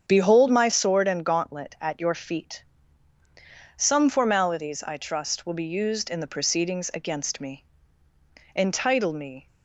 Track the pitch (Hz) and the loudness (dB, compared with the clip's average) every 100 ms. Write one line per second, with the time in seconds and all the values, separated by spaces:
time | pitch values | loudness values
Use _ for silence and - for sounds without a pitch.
0 | - 196 185 226 269 247 233 - 196 196 | 4 4 8 6 8 4 4 2 2 2
1 | 196 180 165 165 - 147 139 - 160 151 | 2 0 0 0 -2 -10 -14 -8 -8 -2
2 | 170 165 - 165 - - _ _ _ _ | -4 -4 -6 -8 -8 -20 _ _ _ _
3 | _ _ _ - - - - - - 285 | _ _ _ -20 -20 -20 -20 -4 0 4
4 | 294 269 233 202 180 170 151 147 - 151 | 4 4 2 4 2 -2 -6 -8 -10 -10
5 | - 156 151 - 175 170 160 180 214 220 | -6 -6 -4 -6 -6 -6 -4 -2 -2 -2
6 | - 170 147 - 143 170 170 180 175 160 | -6 -6 -6 -4 -2 0 -2 -4 -6 -8
7 | 170 147 143 - 139 139 _ _ _ _ | -6 -6 -6 -8 -12 -14 _ _ _ _
8 | _ _ _ - _ - 190 - 254 262 | _ _ _ -20 _ -2 0 0 2 2
9 | 190 151 143 131 _ _ | 2 -2 -10 -14 _ _